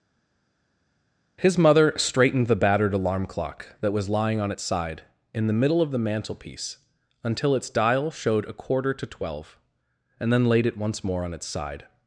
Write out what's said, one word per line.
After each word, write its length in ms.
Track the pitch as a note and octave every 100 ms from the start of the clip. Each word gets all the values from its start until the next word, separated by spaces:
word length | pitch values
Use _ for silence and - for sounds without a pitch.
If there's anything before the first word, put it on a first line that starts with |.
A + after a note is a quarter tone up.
| _ _ _ _ _ _ _ _ _ _ _ _ _ -
His 180 | F#3 F3
mother 360 | D#3+ D3+ D#3 -
straightened 520 | - C3 B2+ C3 A#2
the 100 | G#2
battered 360 | G#2 G#2 G#2
alarm 320 | G2 F#2 F#2+ F#2+
clock 540 | - D2+ - - -
that 140 | G#2+
was 160 | G#2 G2
lying 320 | G#2 A2 A2
on 100 | G2+
its 140 | G2
side 400 | - F#2 E2 D#2+ - _ _ A#2+
in 100 | A2
the 140 | A2
middle 240 | C#3 E3
of 80 | D#3
the 80 | B2+
mantelpiece 800 | A2 G#2+ - - - B1 - - _ _ _ _
until 320 | A#2 A2+ D3
its 160 | C3 -
dial 400 | - A2 C3 D#3
showed 360 | - A#2 A2 G2
a 80 |
quarter 380 | - - C3 C3 C3
to 100 | -
twelve 540 | - F2 D2+ D#2 _ _ _ _ _ _ _
and 140 | A2+
then 120 | B2 B2
laid 200 | A#2 A#2
it 120 | G2+
once 260 | G#2+ G#2+
more 200 | F#2+ F2+
on 120 | F2 E2
its 100 | -
side. 420 | F2+ D2 C#2+ - _